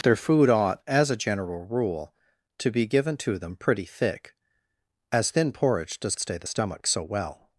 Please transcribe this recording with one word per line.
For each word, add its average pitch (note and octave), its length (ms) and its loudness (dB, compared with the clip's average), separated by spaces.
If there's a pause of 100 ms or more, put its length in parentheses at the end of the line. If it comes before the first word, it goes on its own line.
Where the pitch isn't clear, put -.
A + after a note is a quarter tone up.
Their A#2+ 120 6
food D3+ 340 4
ought, G#2+ 380 2
as C#3 240 2
a B2 40 0
general F#2 500 -4
rule, F#2+ 480 -2 (440)
to - 140 -2
be A#2 140 0
given C#3 320 0
to G#2+ 200 -4
them E2+ 180 -10
pretty G2 300 0
thick, - 480 -4 (800)
as A#2 200 0
thin D#3+ 200 0
porridge A2 480 0
does G2+ 200 -4
stay - 180 -6
the - 100 -12
stomach G2 400 -4
so - 160 0
well. F2 460 -6 (120)